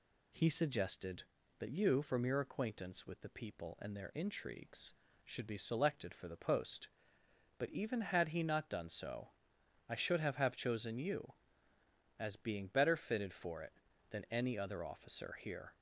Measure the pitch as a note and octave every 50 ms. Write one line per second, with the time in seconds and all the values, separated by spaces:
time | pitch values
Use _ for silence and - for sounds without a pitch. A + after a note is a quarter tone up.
0 | _ _ _ _ _ _ - - E3 E3 - - E3 D3 B2 A2+ F#2+ F#2+ - -
1 | - F#2+ F#2 F#2 - _ _ _ _ _ _ _ G#2+ A2 C3 F3 G#3+ - B2+ C#3
2 | D3 - C3+ B2 A#2+ B2+ C3+ C#3 C#3 - - - C3 A2 - - F#2 F#2 F#2+ -
3 | - - F#2 - - G2 _ - A#2+ G#2+ - - F#2+ E2 - - - G#2 G2+ G2+
4 | G2 - - C#3+ F3+ G3+ - - - - A#1 - - - - - - - - _
5 | _ _ _ _ _ - - - A2 A2 G#2 G2+ - - A#2+ A2+ C#3 D3 - -
6 | - F2 - - - E2+ E2 - - - D3+ A#2+ - - - - - - _ _
7 | _ _ _ _ _ _ _ _ _ _ _ _ B2 - - E3+ G#3 A3 B3+ A#3
8 | G#3 - F#3 F3 E3+ D#3 D#3 E3+ E3 D#3+ D#3 D#3 D3+ _ - F2+ E2+ E2+ - -
9 | - C#2 A#1+ A1+ - - _ _ _ _ _ _ _ _ _ _ _ - A#2 -
10 | - - F3 D#3+ D#3 D3 B2+ C3+ C#3 B2+ - - - B2+ A#2 A2+ A#2 A#2 A2 A#2+
11 | C#3+ F#3+ F#3 - - - - _ _ _ _ _ _ _ _ _ _ _ _ _
12 | _ _ _ - A2+ G#2+ G2 - _ A2+ G#2+ G2+ G2 F#2 - C3+ C#3+ D#3+ E3 D3+
13 | - - A#2+ G#2 G2+ F#2+ - - - F2+ E2 D#2 D#2 - _ - _ _ _ _
14 | _ _ - G#2 - _ - A#2+ B2 B2+ A#2+ G2+ G2 G2 G#2 F2 E2 D2+ - -
15 | - - - - - - - - - A2 F2+ F2 - - - _